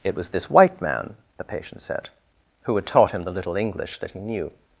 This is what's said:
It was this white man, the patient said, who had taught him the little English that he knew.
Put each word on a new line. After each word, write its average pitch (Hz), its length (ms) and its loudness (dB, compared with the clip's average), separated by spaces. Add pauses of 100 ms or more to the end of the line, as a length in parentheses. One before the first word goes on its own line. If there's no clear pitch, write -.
It 95 120 2
was 87 140 -2
this - 200 -2
white 180 320 -2
man, 76 320 -4 (240)
the - 60 -12
patient - 380 -10
said, - 280 -8 (540)
who 117 120 0
had 98 100 0
taught 110 260 8
him 90 120 -2
the 87 80 -4
little 90 240 -2
English 101 440 -2
that - 120 -6
he - 80 -10
knew. 98 320 -4 (300)